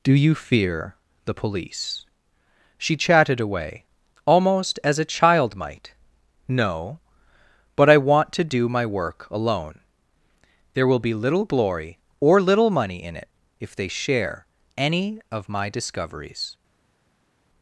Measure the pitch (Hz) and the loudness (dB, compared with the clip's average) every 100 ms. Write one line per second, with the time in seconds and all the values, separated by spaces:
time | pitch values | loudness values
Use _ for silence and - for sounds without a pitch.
0 | - 139 151 156 - 117 95 80 95 _ | 4 4 4 0 0 0 0 -4 -8 _
1 | _ _ - - 110 98 - - - - | _ _ -10 -6 -6 -6 -10 -12 -10 -10
2 | - _ _ _ _ _ _ _ - 156 | -14 _ _ _ _ _ _ _ -4 -2
3 | - 165 151 120 107 95 76 - _ _ | 4 4 4 0 -2 -4 -6 -12 _ _
4 | _ _ - 175 185 190 185 - 147 147 | _ _ 2 4 4 0 -4 -4 -2 -2
5 | 156 - 165 170 120 95 76 - - _ | -4 2 4 4 0 -4 -12 -12 -20 _
6 | _ _ _ _ - 127 104 82 87 156 | _ _ _ _ -4 -2 0 -4 -8 -14
7 | _ _ _ _ _ _ _ - 143 151 | _ _ _ _ _ _ _ 4 6 6
8 | 135 147 156 - 165 127 120 123 117 101 | 6 2 2 -4 -2 0 0 -2 -4 -4
9 | 82 - - 107 113 101 78 - _ _ | -6 -8 -10 -4 -2 -2 -6 -16 _ _
10 | _ _ _ _ _ _ _ - 131 127 | _ _ _ _ _ _ _ 0 2 2
11 | 117 110 123 175 208 135 101 85 80 - | 0 -2 0 0 0 0 0 -2 -8 -16
12 | _ _ 143 196 185 202 226 160 101 90 | _ _ 4 6 6 4 4 2 -2 -6
13 | 85 82 - _ _ _ 104 - 95 - | -10 -12 -14 _ _ _ -12 -8 -8 -6
14 | - 127 92 - _ _ _ - 143 170 | -2 -2 -2 -8 _ _ _ -6 -2 -2
15 | 202 214 _ 110 98 101 101 123 - - | -4 -8 _ -10 -6 -6 -6 -6 -8 -8
16 | 82 78 71 - - - _ _ _ _ | -8 -10 -14 -12 -12 -12 _ _ _ _
17 | _ _ _ _ _ _ | _ _ _ _ _ _